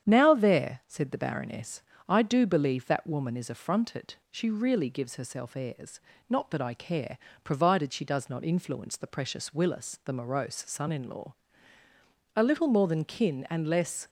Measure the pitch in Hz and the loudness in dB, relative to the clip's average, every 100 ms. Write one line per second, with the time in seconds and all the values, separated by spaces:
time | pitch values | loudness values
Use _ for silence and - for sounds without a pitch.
0 | - 226 302 285 208 165 - 131 _ - | 6 8 8 8 6 6 2 -8 _ -4
1 | 139 - 135 131 135 - - - _ - | -4 -2 -4 -4 -8 -10 -10 -14 _ -20
2 | - 202 220 247 226 170 143 131 - 156 | 2 2 4 4 4 4 2 0 0 -2
3 | - 147 127 120 117 117 - 196 226 - | 0 -2 -2 -4 -6 -8 -2 0 0 -6
4 | - - _ - 226 214 247 247 131 123 | -12 -20 _ -6 -4 0 0 0 0 -4
5 | 127 - 123 131 123 135 127 - 117 - | -6 -8 -10 -10 -10 -8 -8 -10 -16 -18
6 | _ _ _ 247 - 151 120 120 - 165 | _ _ _ -2 -2 -4 -4 -6 -4 -4
7 | 120 - - - - 143 170 190 143 - | -4 -10 -18 -20 -6 2 4 4 0 -6
8 | 127 139 - 123 165 175 - 127 - - | -2 -4 -2 -6 0 -2 -2 -8 -6 -10
9 | - - 127 - - 147 180 - - - | -8 -6 -6 -8 -8 -2 0 -2 -10 -12
10 | - 131 120 135 127 - - - 147 151 | -8 -6 -4 -4 -4 -10 -12 -6 -4 -4
11 | 120 104 - - _ _ - - _ _ | -6 -10 -12 -18 _ _ -20 -20 _ _
12 | _ _ _ - 233 302 320 214 190 160 | _ _ _ 0 2 2 4 4 4 0
13 | 151 - 214 135 - 165 151 170 170 - | -2 0 0 0 -4 -4 0 0 0 -6
14 | - | -10